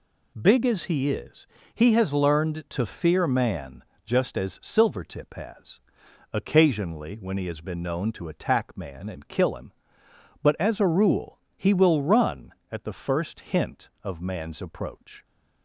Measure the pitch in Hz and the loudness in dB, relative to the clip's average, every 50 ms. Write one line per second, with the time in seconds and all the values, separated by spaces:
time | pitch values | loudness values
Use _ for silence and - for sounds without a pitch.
0 | _ _ _ _ _ _ _ 110 107 180 240 254 226 247 226 175 - - 165 139 | _ _ _ _ _ _ _ 2 4 4 4 6 2 0 -2 -2 -2 -2 -2 0
1 | 131 143 120 - - 65 _ - - _ _ - - _ _ - 233 247 214 233 | 0 0 -2 -4 -6 -12 _ -20 -20 _ _ -20 -20 _ _ 2 4 4 6 4
2 | 220 147 139 147 143 143 147 151 156 160 151 156 - _ - - 120 - - - | 2 2 2 2 4 4 4 4 2 0 -2 -6 -10 _ -2 -2 -2 -2 -4 0
3 | - 170 175 185 180 147 127 127 127 117 95 76 67 67 67 67 _ _ _ _ | 2 2 2 4 2 2 2 2 2 0 0 -2 -6 -10 -14 -18 _ _ _ _
4 | _ - 117 123 127 - - 107 95 95 - - - - - 214 226 202 110 92 | _ 0 0 0 0 0 -2 -2 -2 -2 -4 -10 -16 -2 2 4 4 4 2 -6
5 | 82 - - 85 - _ - - 73 62 - - _ - - _ _ _ _ _ | -10 -8 -12 -12 -12 _ -12 -12 -12 -12 -14 -18 _ -20 -20 _ _ _ _ _
6 | - - - _ _ _ - 107 - - - 156 165 151 113 101 98 85 82 76 | -20 -20 -20 _ _ _ -6 -6 -6 2 4 4 4 4 2 -2 -4 -6 -6 -8
7 | 73 80 98 113 98 92 95 98 92 90 85 80 80 92 87 87 87 87 85 87 | -8 -10 -10 -10 -6 -6 -4 -4 -4 -4 -6 -8 -8 -8 -6 -4 -4 -4 -2 -2
8 | 98 110 110 - 85 80 76 _ - - 131 117 - - - 98 87 73 69 67 | -2 -2 -4 -4 -10 -10 -10 _ -2 0 0 0 0 -6 -12 -12 -12 -12 -12 -12
9 | 92 104 92 71 - _ - - 180 139 - - - - _ _ _ _ _ _ | -12 -12 -12 -14 -16 _ -2 0 0 0 -2 -8 -14 -18 _ _ _ _ _ _
10 | _ _ - - - _ _ _ - 147 151 - 170 214 214 - 208 175 160 180 | _ _ -20 -20 -20 _ _ _ 2 2 2 4 0 -2 0 0 0 2 2 4
11 | 214 196 123 80 62 - _ _ _ _ _ _ - 185 208 175 190 180 165 147 | 4 4 2 0 -2 -8 _ _ _ _ _ _ 0 2 4 6 4 4 4 2
12 | 139 147 202 247 202 104 69 65 60 - _ _ _ _ - 110 _ 110 104 - | 2 2 4 4 4 0 -2 -6 -12 -20 _ _ _ _ -12 -8 _ -10 -10 -8
13 | - - 135 151 165 - - - - - - 180 110 - - _ - _ _ _ | -4 -2 -2 -2 -2 -6 -12 -20 -10 -2 0 0 0 -2 -6 _ -20 _ _ _
14 | - 101 90 80 87 92 92 85 80 82 80 - 98 85 - - 98 71 62 _ | -8 -8 -6 -4 -6 -6 -4 -4 -6 -8 -8 -8 -10 -12 -8 -8 -8 -8 -8 _
15 | _ - - - _ _ _ _ _ _ _ _ | _ -20 -20 -20 _ _ _ _ _ _ _ _